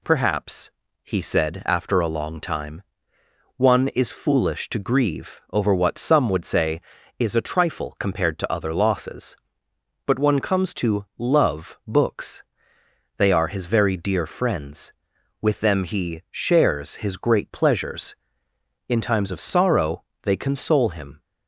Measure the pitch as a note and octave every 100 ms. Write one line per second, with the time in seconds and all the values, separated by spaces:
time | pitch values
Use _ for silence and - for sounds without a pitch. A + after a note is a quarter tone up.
0 | - D3 A#2 D2+ - - - _ _ _
1 | - G2+ - F#2 D#2 F2 - F2 - F#2+
2 | E2 D#2 D2+ D#2+ - D#2 D2 E2 _ _
3 | _ _ _ _ _ - B2+ B2+ C3 -
4 | B2 - - C#3 F2+ D#2 - G#2+ G2 C3
5 | A2+ D#2 - - _ G#2 G2+ F#2 F2 -
6 | - D#3 B2 F#2 - F#2 D#2+ E2 _ -
7 | _ _ A2+ A#2 - - F3 - - -
8 | G#2 F#2 F2 D#2 - E2+ D#2+ E2 G#2+ G2+
9 | - - - - _ _ _ _ _ _
10 | - C3 D3 C#3+ - F#3+ F#3 - A#2+ G2+
11 | G2+ - A#2+ D3 G2+ D2+ E2 - - B2+
12 | C3+ - - - _ _ _ _ _ _
13 | _ _ G2+ E2+ E2 G2 F2 A2 G2+ F#2
14 | G2 F#2 E2 - B2 F2 C#2+ - - _
15 | _ _ _ _ G#2+ G#2 G#2+ G2 F2+ G#2
16 | F2 D#2+ _ - - E3+ A#2+ D2 C#2+ -
17 | G#2 F2+ A#2 A2 - - D#3 A#2 D2 -
18 | - - _ _ _ _ _ _ - A#2
19 | - A2 G2 F2 - F3+ F#3+ B2 D#2 E2+
20 | _ _ - G2 C3+ C#3 - D3+ A2+ E2
21 | C#2+ C#2+ _ _